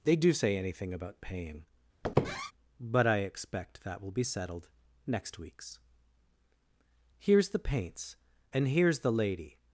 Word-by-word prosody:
They 155 Hz, +2 st, +6 dB
do 170 Hz, +1 st, +6 dB
say 100 Hz, -9 st, +2 dB
anything 95 Hz, 0 st, -5 dB
about 90 Hz, +2 st, -10 dB
paying, 85 Hz, -6 st, -10 dB, 1.2 s
but 120 Hz, 0 st, +3 dB
I 110 Hz, -2 st, +5 dB
expect 100 Hz, -1 st, -7 dB
that -, -, -8 dB
will 95 Hz, 0 st, -9 dB
be 125 Hz, +6 st, 0 dB
settled 90 Hz, -8 st, -4 dB, 0.4 s
next -, -, -4 dB
weeks. 60 Hz, -, -13 dB, 1.4 s
Here's 200 Hz, -1 st, +6 dB
the 215 Hz, -, -1 dB
paints, 110 Hz, -12 st, -5 dB, 0.4 s
and 135 Hz, +1 st, +2 dB
here's 165 Hz, 0 st, +5 dB
the 125 Hz, -, +2 dB
lady!" 95 Hz, -, -2 dB
105 Hz, 135 wpm, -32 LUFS, 90-140 Hz, 1.4 s, They